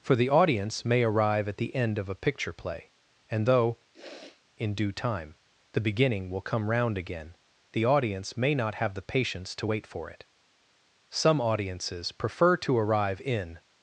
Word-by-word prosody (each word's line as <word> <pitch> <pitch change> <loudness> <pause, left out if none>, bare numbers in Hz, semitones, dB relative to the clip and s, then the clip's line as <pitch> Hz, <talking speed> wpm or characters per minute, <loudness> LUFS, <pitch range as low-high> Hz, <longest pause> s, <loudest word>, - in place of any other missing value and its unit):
For 135 - +4
the 125 +1 +3
audience 120 - +4
may 120 +1 +3
arrive 105 -1 +2
at 105 - -6
the 115 - -4
end 115 -5 0
of 100 -1 -6
a 95 - -5
picture 95 - -2
play, - - -10 0.4
and 110 -1 -1
though, 120 -1 +4 0.8
in 105 -3 -4
due 100 -1 -2
time, 100 -8 -4 0.4
the - - +1
beginning 110 -3 +1
will 95 +1 -6
come 110 -2 -2
round 115 -3 +1
again, 85 -2 -10 0.4
the 115 0 +1
audience 120 -7 +1
may 130 +5 +3
not 110 -6 -1
have 110 -3 -2
the 95 - -8
patience 100 -6 -2
to 105 - -5
wait 110 -1 -2
for - - -10
it. - - -19 0.9
Some 160 -2 +4
audiences 95 -5 -2
prefer 170 +10 +3
to 135 -6 +1
arrive 105 -3 +1
in 95 -11 -4
110 Hz, 175 wpm, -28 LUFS, 100-120 Hz, 0.9 s, For